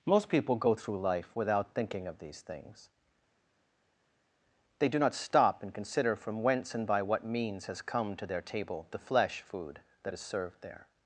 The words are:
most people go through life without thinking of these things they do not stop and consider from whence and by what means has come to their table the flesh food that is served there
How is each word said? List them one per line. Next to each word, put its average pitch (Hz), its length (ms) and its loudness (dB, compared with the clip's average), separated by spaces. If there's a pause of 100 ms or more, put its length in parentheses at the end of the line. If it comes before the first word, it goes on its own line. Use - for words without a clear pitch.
most 202 240 4
people 135 260 4
go 113 200 4
through 104 240 -4
life 92 360 0
without 104 380 0
thinking 101 340 -4
of 82 120 -10
these 78 220 -14
things - 480 -14 (1900)
they 143 80 4
do 147 120 2
not 139 140 6
stop - 480 4
and 98 120 -8
consider 113 420 0
from 110 280 -6
whence 127 300 2
and 113 140 -2
by 101 140 2
what 104 240 -2
means 113 400 -4
has 95 160 -8
come 107 340 -2
to 101 100 -8
their 90 160 -4
table 92 500 -6
the - 60 -8
flesh - 440 2
food 80 380 -10 (240)
that 92 120 -6
is 90 80 -12
served 90 400 -6
there - 260 -16 (180)